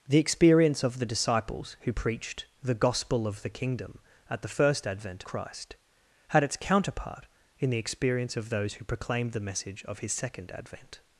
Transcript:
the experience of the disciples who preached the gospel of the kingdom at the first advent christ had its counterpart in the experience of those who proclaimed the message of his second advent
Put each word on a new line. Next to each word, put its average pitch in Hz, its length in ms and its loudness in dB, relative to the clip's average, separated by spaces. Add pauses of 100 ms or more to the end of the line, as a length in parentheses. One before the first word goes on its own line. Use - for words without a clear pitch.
the 135 100 6
experience 160 640 6
of 123 160 -2
the 127 60 0
disciples - 760 -2
who 117 120 -2
preached - 560 -4 (160)
the 127 120 0
gospel 120 520 2
of 104 160 -4
the 113 80 -4
kingdom 117 500 -6 (300)
at - 120 -6
the 113 60 -8
first 143 380 2
advent 98 380 -8
christ - 520 -10 (520)
had 151 160 6
its 139 160 -4
counterpart - 680 -2 (320)
in 131 120 0
the 120 80 0
experience 123 580 -2
of 113 140 -6
those 107 240 -2
who - 100 -16
proclaimed 120 480 -2
the 113 80 -4
message 98 440 -8
of 104 160 -10
his 110 120 -6
second - 400 -8
advent - 480 -14 (200)